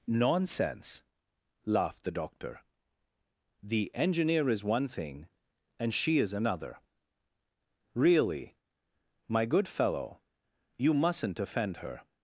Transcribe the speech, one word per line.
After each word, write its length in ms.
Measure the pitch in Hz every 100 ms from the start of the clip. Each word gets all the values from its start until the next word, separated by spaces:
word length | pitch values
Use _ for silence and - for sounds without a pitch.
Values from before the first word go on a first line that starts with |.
| -
Nonsense!" 960 | 117 120 175 185 - 82 58 - - _ _ _ _ _ _
laughed 380 | - 104 87 -
the 80 | 92
doctor." 500 | 82 78 _ 69 60 _ _ _ _ _ _ _ _ _ _
The 280 | 101 110 98
engineer 560 | - 175 165 160 165 139
is 140 | 110
one 240 | 101 117 135
thing 400 | - 78 69 78 _ _ _ _ _
and 120 | 117
she 260 | - - 156
is 120 | 104
another. 480 | 101 113 87 69 - _ _ _ _ _ _ _ _ _ _ _
Really, 600 | 120 156 165 110 76 62 _ _ _ _ _ _ _ -
my 180 | 113
good 220 | 113 170 190
fellow, 520 | - 110 78 62 - _ _ _ _ _ -
you 160 | 139
mustn't 480 | 147 139 - 104 87
offend 380 | 98 - 104 87
her. 240 | 73 62 - _